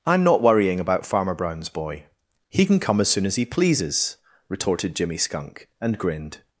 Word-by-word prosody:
"I'm 180 Hz, +2 st, +3 dB
not 170 Hz, -6 st, +5 dB
worrying 105 Hz, -6 st, +4 dB
about 90 Hz, +1 st, -1 dB
Farmer 95 Hz, -3 st, -1 dB
Brown's 80 Hz, -1 st, -6 dB
boy. 75 Hz, -2 st, -9 dB, 0.4 s
He 190 Hz, -, +3 dB
can 195 Hz, 0 st, +4 dB
come 110 Hz, -, 0 dB
as 100 Hz, -, +3 dB
soon 100 Hz, -, +3 dB
as 95 Hz, -, -1 dB
he 120 Hz, -, 0 dB
pleases," 155 Hz, -, +1 dB, 0.3 s
retorted -, -, -3 dB
Jimmy 85 Hz, -2 st, -3 dB
Skunk, 70 Hz, -1 st, -5 dB
and 115 Hz, -1 st, -2 dB
grinned. 75 Hz, -5 st, -6 dB
95 Hz, 180 wpm, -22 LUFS, 80-120 Hz, 0.4 s, not